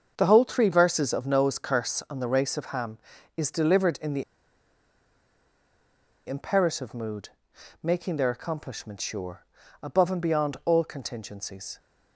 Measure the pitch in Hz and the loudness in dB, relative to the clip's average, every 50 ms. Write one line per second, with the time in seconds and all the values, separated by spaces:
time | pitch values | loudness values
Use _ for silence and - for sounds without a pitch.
0 | _ _ _ - 185 165 208 226 254 - - - 233 196 156 175 175 175 - - | _ _ _ 0 4 8 8 6 6 4 2 2 2 4 6 6 4 4 4 0
1 | 147 123 - 104 117 135 139 135 139 139 131 - - - 139 123 113 - - - | 0 0 0 -2 0 2 2 4 4 2 0 -2 -4 0 0 0 0 -2 -6 -6
2 | - _ 143 131 127 117 127 131 139 - - 151 - - - 131 120 110 110 - | -6 _ -6 -6 -2 0 2 0 0 0 -4 -6 -8 -6 -6 -6 -6 -6 -10 -14
3 | _ - - - _ _ _ - 156 - - 160 156 156 180 196 190 175 139 - | _ -20 -20 -20 _ _ _ -6 -6 -4 0 0 2 4 4 4 4 2 -2 -2
4 | - 151 143 139 - _ _ _ _ _ _ _ _ _ _ _ _ _ _ _ | -6 -4 -4 -4 -6 _ _ _ _ _ _ _ _ _ _ _ _ _ _ _
5 | _ _ _ _ _ _ _ _ _ _ _ _ _ _ _ _ _ _ _ _ | _ _ _ _ _ _ _ _ _ _ _ _ _ _ _ _ _ _ _ _
6 | _ _ _ _ _ - 135 139 - - - 196 185 165 - - 131 113 - 120 | _ _ _ _ _ -8 -8 -8 -6 0 2 2 2 2 0 -4 -8 -8 -8 -8
7 | 113 110 107 104 - - _ _ _ _ _ - - - - _ - 160 175 175 | -6 -6 -6 -8 -10 -14 _ _ _ _ _ -20 -20 -20 -20 _ -2 -2 -2 -2
8 | - 190 165 139 135 123 120 - - - 160 147 - 135 120 - - 110 104 101 | -2 -6 -2 0 0 0 -2 -4 -6 -8 -8 -6 -8 -12 -12 -12 -12 -12 -10 -8
9 | - - - 104 90 90 90 - _ _ _ _ - - - _ - 147 _ 190 | -8 -6 -6 -6 -6 -6 -10 -12 _ _ _ _ -20 -20 -20 _ -14 0 _ 2
10 | 180 170 185 175 165 165 160 151 151 147 135 - _ 170 170 165 160 - - 143 | 2 4 0 -2 0 2 2 2 2 0 -2 -4 _ 2 2 2 2 0 -10 -12
11 | 120 - 127 113 107 - 104 101 - - 98 95 - - - - _ _ _ _ | -10 -8 -10 -10 -10 -12 -12 -12 -12 -12 -12 -12 -12 -14 -14 -16 _ _ _ _
12 | _ _ _ | _ _ _